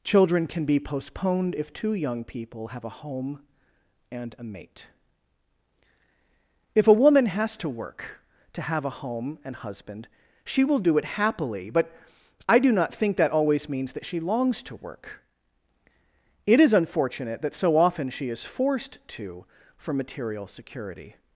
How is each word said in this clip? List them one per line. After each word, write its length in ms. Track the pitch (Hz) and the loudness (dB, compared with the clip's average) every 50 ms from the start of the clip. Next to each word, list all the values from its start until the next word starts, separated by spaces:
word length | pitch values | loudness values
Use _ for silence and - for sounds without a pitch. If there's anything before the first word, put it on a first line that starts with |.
| _ | _
Children 440 | - - 196 190 165 175 175 165 | 4 6 6 6 6 4 0 0
can 180 | - - 175 151 | -2 -4 -4 0
be 140 | 139 147 143 | 2 2 2
postponed 760 | 143 - 151 139 139 - _ - 190 190 185 185 185 180 - | 0 -2 -6 -6 -6 -8 _ -4 -2 0 0 0 0 -2 -2
if 160 | 156 151 - | -4 -6 -8
two 220 | _ - - 214 220 | _ -4 -4 -2 -2
young 300 | 190 151 127 120 117 117 | -2 -2 -4 -4 -6 -8
people 460 | - - 123 113 110 - 113 110 107 | -8 -10 -10 -10 _ -10 -10 -10 -10
have 140 | 117 123 113 | -10 -10 -10
a 200 | 110 104 - - | -12 -12 -12 -12
home 380 | 151 135 131 131 139 143 139 _ _ _ _ _ _ _ _ _ _ _ _ _ _ | -10 -8 -6 -6 -8 -8 -10 _ _ _ _ _ _ _ _ _ _ _ _ _ _
and 240 | 127 120 120 117 - - | -12 -10 -10 -10 -12 -12
a 40 | 120 | -14
mate. 440 | 113 101 87 80 _ _ - - - _ _ _ _ _ _ _ _ _ _ _ _ _ _ _ _ _ _ _ _ _ _ _ _ _ _ _ _ _ _ _ _ _ _ _ _ _ | -12 -12 -14 -16 _ _ -20 -20 -20 _ _ _ _ _ _ _ _ _ _ _ _ _ _ _ _ _ _ _ _ _ _ _ _ _ _ _ _ _ _ _ _ _ _ _ _ _
If 140 | 220 - | 4 6
a 60 | 226 214 | 6 6
woman 340 | 214 254 302 294 285 254 | 8 8 6 6 6 4
has 280 | 208 160 202 214 220 - | 2 -2 -4 -4 -6 -6
to 120 | - - 151 | -8 -8 -8
work 520 | 120 113 101 71 - - - - - - _ _ _ _ _ _ - | -6 -6 -10 -10 -10 -14 -16 -14 -16 -20 _ _ _ _ _ _ -10
to 100 | - 147 | -8 -6
have 200 | 151 165 156 139 | -4 -4 -4 -4
a 160 | 139 123 - | -4 -6 -6
home 380 | - 127 120 117 117 139 151 143 _ | -8 -8 -6 -6 -6 -8 -8 -10 _
and 120 | 135 123 | -14 -12
husband, 500 | - - 107 98 - - - 101 107 117 - _ _ _ _ _ _ _ | -10 -10 -10 -10 -10 -12 -14 -14 -14 -14 -16 _ _ _ _ _ _ _
she 200 | - - 269 269 | -2 2 2 4
will 160 | 285 294 247 | 4 2 2
do 180 | 180 175 151 | 4 4 4
it 80 | 151 147 | 4 2
happily, 640 | - - - 208 220 214 - 160 123 107 98 90 104 | 0 -4 -2 -2 -2 0 -2 -4 -4 -4 -6 -8 0
but 240 | 123 170 - - - - - _ _ _ _ _ _ _ - - | 0 0 0 0 -6 -20 -20 _ _ _ _ _ _ _ 0 4
I 80 | 214 | 4
do 140 | 254 240 262 | 6 6 6
not 220 | 226 190 165 - - | 4 4 2 0 0
think 240 | - 220 202 190 | -2 -2 -2 2
that 140 | - 165 143 | 2 2 4
always 380 | 139 156 151 151 147 143 - - | 4 2 4 4 2 2 0 -4
means 240 | 139 131 131 127 - | -6 -6 -6 -6 -8
that 120 | - - | -10 -10
she 140 | - - 170 | -6 -6 -6
longs 420 | 160 175 214 240 262 254 240 - - | -2 -2 0 0 2 0 0 -2 -6
to 120 | - 117 | -12 -14
work. 460 | - - 85 - _ - - - - _ _ _ _ _ _ _ _ _ _ _ _ _ _ _ _ _ _ _ _ _ _ _ _ _ | -12 -12 -14 -14 _ -18 -20 -20 -20 _ _ _ _ _ _ _ _ _ _ _ _ _ _ _ _ _ _ _ _ _ _ _ _ _
It 120 | - 220 262 | 4 8 8
is 140 | 320 247 214 | 8 8 6
unfortunate 680 | 185 165 - - 170 135 123 - - 131 117 113 - - | 4 4 2 0 -2 -2 0 -2 -6 -6 -6 -6 -4 -6
that 100 | 147 - | -6 -4
so 240 | - 190 175 156 | 0 2 4 6
often 320 | 156 170 180 - - 139 131 | 6 4 4 2 -2 -6 -6
she 200 | - - 143 123 | -6 -6 -6 -6
is 160 | 117 - - | -6 -6 -10
forced 520 | - - - 262 277 277 240 - - - - _ - | -12 -4 -2 0 0 0 -2 -6 -10 -16 -18 _ -18
to 360 | - - 107 95 87 90 - _ _ _ _ _ _ | -12 -12 -10 -10 -12 -14 -18 _ _ _ _ _ _
for 160 | _ - - 143 | _ -6 -4 -4
material 540 | 135 131 - - 143 123 113 107 104 101 | -4 -4 -6 -8 -8 -6 -6 -6 -8 -10
security. 680 | - - - - - - 135 107 98 85 - 76 - - _ _ _ _ | -12 -14 -18 -18 -14 -12 -10 -10 -10 -10 -12 -16 -18 -20 _ _ _ _